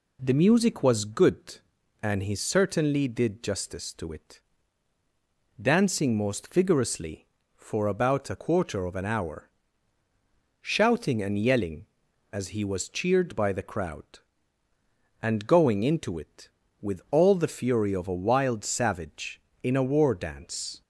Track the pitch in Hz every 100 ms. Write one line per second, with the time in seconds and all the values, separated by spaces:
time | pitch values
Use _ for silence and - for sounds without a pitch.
0 | _ _ 131 135 190 233 226 - 135 113
1 | 104 110 170 - - - _ _ _ _
2 | 107 101 98 101 - 185 190 - 151 143
3 | 139 120 120 104 - 98 - 82 - -
4 | 82 78 _ - _ _ _ _ _ _
5 | _ _ _ _ _ - 107 165 202 -
6 | 143 107 104 101 - 175 190 151 113 -
7 | 82 78 _ _ _ _ - 113 104 101
8 | 123 135 - 98 - 175 175 101 90 92
9 | 95 113 85 80 _ _ _ _ _ _
10 | _ _ _ _ _ _ - - 220 226
11 | - 113 98 101 113 131 87 76 - _
12 | _ _ _ 101 95 104 101 95 - -
13 | 180 185 180 - 101 95 - 113 87 76
14 | - - _ _ _ _ _ _ _ _
15 | _ _ 113 110 104 170 147 101 120 165
16 | - 82 73 - - _ _ _ 101 92
17 | _ 147 185 190 151 - 123 120 104 95
18 | 92 90 98 131 135 113 - - 117 90
19 | 78 - - - _ _ 123 135 131 147
20 | 147 95 85 71 - - - -